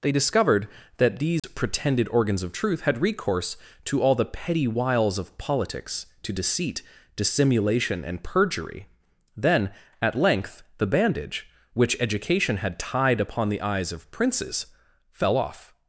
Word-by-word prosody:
They 140 - +2
discovered 140 - +4 0.3
that 125 -2 +3
these 160 +1 -1
pretended 125 -7 0
organs 105 -5 +2
of 90 - -6
truth 180 - -1
had 145 - +1
recourse 90 - -1 0.3
to 140 - 0
all 135 0 +5
the 115 -2 +1
petty 165 -6 -2
wiles 115 -3 +1
of 95 - -8
politics, - - -3 0.2
to - - -5
deceit, - - -1 0.3
dissimulation, 105 -3 +2
and 90 0 -7
perjury. 190 0 0 0.5
Then, 95 - +3 0.3
at - - +2
length, - - +1 0.2
the - - +1
bandage, - - 0 0.2
which 120 0 +3
education 120 - +1
had 95 -2 -4
tied 130 -3 +2
upon 105 +1 -2
the 105 -1 -2
eyes 100 -4 -2
of 85 0 -13
princes, 255 +2 -1 0.4
fell - - +1
off. - - -4
120 Hz, 145 wpm, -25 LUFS, 100-145 Hz, 0.5 s, all